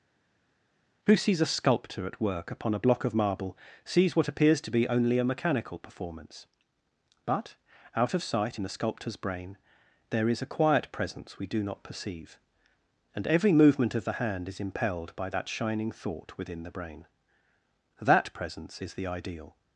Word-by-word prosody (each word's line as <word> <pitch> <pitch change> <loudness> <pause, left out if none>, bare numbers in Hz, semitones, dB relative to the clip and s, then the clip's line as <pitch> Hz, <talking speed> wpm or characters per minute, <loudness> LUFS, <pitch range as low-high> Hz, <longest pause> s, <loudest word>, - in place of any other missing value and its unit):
Who 210 +1 +9
sees 190 -3 +2
a 160 - +5
sculptor 120 -8 +1
at 95 - -10
work 95 -6 -2
upon 110 -2 -2
a - - -2
block 125 +1 +3
of 125 -4 -1
marble 95 -3 0 0.3
sees 180 0 +4
what 160 -3 +3
appears 150 +1 +5
to - - -9
be 120 0 +3
only 120 0 +3
a 125 - +2
mechanical 130 0 -1
performance. 80 -3 -12 0.8
But, - - -2 0.4
out 120 +8 +2
of 180 - +1
sight 115 -3 -2
in 100 - -3
the 95 - -6
sculptor's 110 +1 -4
brain, 95 0 -7 0.5
there 110 -1 +1
is 120 +2 0
a 130 - -6
quiet 155 -2 +3
presence - - -7
we 100 - -6
do 105 +2 -2
not 100 -1 -7
perceive; 80 -2 -10 0.8
and 100 - -5
every 170 +4 +5
movement 145 -6 +7
of 115 -4 -1
the - - -3
hand 100 -7 -2
is 95 +1 -10
impelled 95 -4 -4
by - - -5
that - - -4
shining 110 -1 -2
thought - - -9
within 85 -2 -8
the 85 - -12
brain. 85 -3 -11 1.0
That - - +5
presence - - -9
is - - -9
the 95 - -5
ideal. 90 -2 -8
110 Hz, 175 wpm, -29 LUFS, 95-130 Hz, 1.0 s, Who